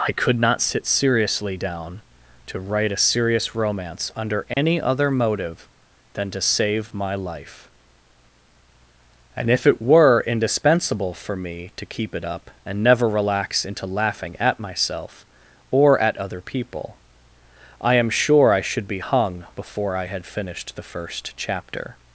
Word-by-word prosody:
I - - +1
could 120 -2 +1
not 115 +1 +3
sit - - -1
seriously 105 -7 +2
down 85 0 -8 0.5
to - - -8
write 105 +2 -1
a - - -5
serious 115 -1 +3
romance 95 -6 -4
under 110 -2 -4
any 160 +4 +1
other 140 +2 +1
motive 110 -10 -2 0.5
than 100 -1 -5
to 95 - -7
save 105 +3 +1
my 100 -1 -4
life; 90 -3 -11 1.7
and 115 - -1
if 125 - +2
it - - +5
were 140 -2 +7
indispensable 115 - +1
for 105 - -8
me 90 -1 -10
to - - -10
keep - - -7
it - - -5
up - - -8 0.2
and 100 +1 -6
never 120 0 +5
relax 100 -2 0
into 95 -1 -8
laughing 105 +2 -3
at - - +1
myself - - -4 0.4
or 140 0 +5
at 110 0 +2
other 95 -2 -8
people, 125 +6 -8 0.9
I 125 +1 +4
am 120 -1 +3
sure 150 +5 +5
I 95 - +3
should 100 - -4
be 95 -2 -5
hung 90 -2 -1
before 100 -2 -5
I 95 -1 -4
had 95 -2 -8
finished 95 -5 -8
the - - -11
first 85 0 -9
chapter. - - -7
105 Hz, 150 wpm, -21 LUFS, 95-120 Hz, 1.7 s, were